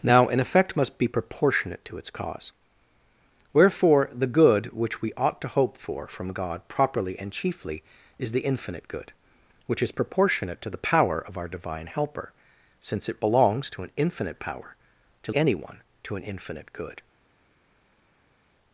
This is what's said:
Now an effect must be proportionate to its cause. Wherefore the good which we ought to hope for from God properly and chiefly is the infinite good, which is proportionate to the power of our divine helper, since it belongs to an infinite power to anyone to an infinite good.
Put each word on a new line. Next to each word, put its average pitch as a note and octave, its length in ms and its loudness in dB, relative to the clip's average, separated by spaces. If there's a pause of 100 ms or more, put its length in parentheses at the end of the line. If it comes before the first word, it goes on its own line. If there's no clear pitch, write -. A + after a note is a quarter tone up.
Now B2 240 6
an A#2+ 120 0
effect F#3 360 2
must C#3+ 220 -2
be B2+ 100 2
proportionate - 760 -2
to - 120 -12
its - 120 -12
cause. - 440 -8 (1000)
Wherefore D#3 600 6
the B2+ 140 -2
good A#2 400 6
which - 340 -4
we A2 160 -4
ought C3+ 240 -2
to C#3 60 -8
hope C3 300 0
for D#2 300 -8
from F#2 260 -8
God F2 340 -6
properly G2 520 -2
and G2 120 -8
chiefly F2 520 -6 (340)
is A#2+ 140 -6
the A#2+ 100 -2
infinite B2 460 -4
good, - 260 -10 (540)
which - 160 0
is A2+ 80 0
proportionate C3 680 0
to - 80 -8
the F#2+ 80 -8
power G2 480 2
of F#2 120 -10
our F2 100 -6
divine E2 400 -8
helper, - 460 -6 (460)
since - 280 -4
it - 140 -6
belongs A2+ 520 2
to F#2 120 -10
an - 120 -12
infinite C3 440 -4
power - 380 -10 (460)
to A2 100 -6
anyone B2 480 0 (220)
to - 120 -6
an F#2+ 80 -8
infinite F#2 500 -12
good. - 280 -12 (1700)